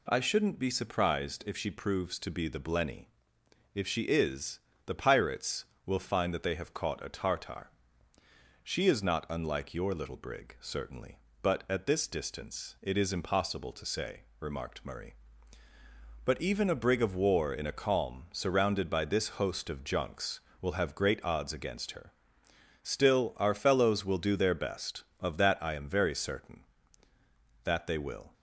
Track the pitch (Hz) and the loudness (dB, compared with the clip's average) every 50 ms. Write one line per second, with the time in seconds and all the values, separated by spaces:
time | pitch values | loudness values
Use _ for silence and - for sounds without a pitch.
0 | _ - - 131 127 - - 208 208 202 - - 131 127 - - 117 - - - | _ 0 0 0 2 2 2 4 2 2 0 0 -4 -2 -2 -4 -6 -4 0 2
1 | 101 87 76 71 71 71 - - - 104 95 - - 107 - - - 104 98 92 | 4 4 4 2 -2 -4 -8 -8 -8 -8 -6 -4 -6 -6 -6 -2 -2 0 0 0
2 | 90 87 - - - 90 78 85 82 76 73 76 64 73 85 85 85 71 55 50 | 0 -4 -8 -8 -6 -6 -2 -2 -2 -2 -4 -6 -4 -2 -2 0 -2 -2 -6 -12
3 | - _ _ _ _ _ _ _ _ _ - _ _ _ _ 101 95 - - 117 | -16 _ _ _ _ _ _ _ _ _ -20 _ _ _ _ -6 -4 -2 -2 -2
4 | 110 - 147 156 107 71 65 69 - - - - _ _ _ _ _ - 92 - | 0 2 4 4 4 2 0 -6 -10 -10 -12 -14 _ _ _ _ _ -8 -8 0
5 | - 135 139 127 92 73 65 - - - - - - _ _ _ _ - 95 92 | 4 4 4 6 4 0 -2 -4 -6 -8 -8 -8 -10 _ _ _ _ -2 -2 -2
6 | - - 98 92 87 87 85 80 - 90 82 82 82 - _ - - 80 69 - | 0 0 0 0 0 0 -2 -2 -2 -2 -4 -4 -6 -10 _ -4 -4 -4 -4 -4
7 | - - - - - 95 90 82 - - - - - - _ _ _ _ _ _ | -10 -12 -8 -2 0 0 0 0 -4 -12 -12 -12 -14 -16 _ _ _ _ _ _
8 | _ _ _ _ _ _ - - - _ _ _ _ - - 175 190 196 147 107 | _ _ _ _ _ _ -20 -20 -20 _ _ _ _ -4 -2 4 6 6 4 6
9 | 98 92 85 80 - - 82 85 82 78 73 73 71 - - 82 90 98 95 80 | 4 2 2 2 0 -4 -4 -2 -2 0 -2 -2 -4 -4 -4 -2 -2 0 -2 -2
10 | 69 67 64 - - 64 58 50 55 57 - - - - - 73 58 - 67 62 | -4 -8 -8 -10 -10 -10 -10 -10 -12 -16 -20 -16 -12 -6 -6 -6 -6 -6 -12 -14
11 | 57 - - _ _ _ _ _ - 98 95 - - - 95 92 - - 147 160 | -14 -14 -18 _ _ _ _ _ 2 2 2 2 0 -4 -4 -2 0 0 0 0
12 | - - - 78 - - - - 60 55 - - - - - _ - 98 95 101 | 0 -4 -6 -6 -6 -6 -10 -10 -12 -12 -12 -12 -12 -14 -16 _ -4 0 2 2
13 | 101 92 95 90 82 - 98 95 90 - - 73 64 62 - - - - - 82 | 2 2 0 -4 -2 0 0 0 0 0 -6 -8 -8 -10 -10 -10 -8 -6 -6 -4
14 | 71 55 50 - - - _ _ 78 76 71 67 62 - - - - 67 64 57 | -6 -6 -8 -14 -18 -20 _ _ -6 -6 -4 -4 -6 -8 -12 -12 -12 -10 -10 -10
15 | 52 57 - - - - - - - - - - - - - - - - - - | -12 -14 -18 -20 -20 -20 -20 -20 -20 -20 -20 -20 -20 -20 -20 -20 -20 -20 -20 -20
16 | - - - - - - 127 - 165 185 202 202 208 190 165 123 107 120 127 120 | -18 -18 -18 -4 0 0 0 2 2 2 2 4 4 2 2 4 4 4 6 6
17 | 120 101 92 92 98 101 95 85 78 71 65 67 76 73 - - - 107 101 87 | 4 2 4 4 4 6 6 6 4 2 0 -2 -2 -4 -4 -4 0 2 2 2
18 | 73 62 62 67 85 87 - - - 98 87 95 98 101 101 95 90 78 82 80 | 2 -2 -6 -12 -16 -12 -10 -4 -2 2 4 4 4 4 2 0 0 2 2 0
19 | 78 76 87 110 - - - - 104 95 85 - - - 76 67 69 - 92 85 | 2 2 0 0 0 -2 -2 -2 -2 -2 -2 -4 -6 -8 -10 -8 -4 -2 -2 -2
20 | 65 53 52 - - - - - _ _ - - - 90 78 92 87 76 - - | -2 -2 -8 -10 -10 -10 -10 -12 _ _ -16 -4 -4 -2 0 0 -2 -2 0 2
21 | 98 101 107 - - 85 82 73 73 71 78 69 69 67 62 60 - - - - | 4 4 4 2 0 -2 -2 -2 -2 -6 -8 -8 -8 -8 -8 -8 -12 -12 -12 -14
22 | - - _ _ _ _ _ _ _ - _ - - _ _ _ _ - - - | -18 -20 _ _ _ _ _ _ _ -20 _ -20 -20 _ _ _ _ -10 0 4
23 | 139 135 131 131 123 - - - 101 104 101 - - 139 135 127 120 113 107 95 | 6 6 6 6 2 0 0 2 2 2 2 4 4 4 6 8 6 6 4 2
24 | 92 95 95 87 85 101 101 90 95 92 87 76 76 57 50 - - - - - | 2 0 0 2 4 2 4 4 4 4 4 2 -2 -6 -6 -8 -10 -10 -10 -12
25 | - _ _ _ - 90 78 85 98 98 95 - 82 80 76 73 71 69 85 101 | -18 _ _ _ -4 -4 2 4 4 4 4 2 -2 -4 -4 -4 -6 -2 2 2
26 | 98 82 71 - - - 69 - - - - - - _ _ _ _ _ _ _ | 2 2 0 -4 -6 -6 -8 -8 -10 -18 -20 -20 -20 _ _ _ _ _ _ _
27 | _ _ _ _ _ _ _ _ _ _ _ _ _ 90 85 82 - - 82 78 | _ _ _ _ _ _ _ _ _ _ _ _ _ 0 0 0 0 -2 -2 -2
28 | 71 67 58 50 50 - - _ | -2 -6 -8 -10 -14 -18 -20 _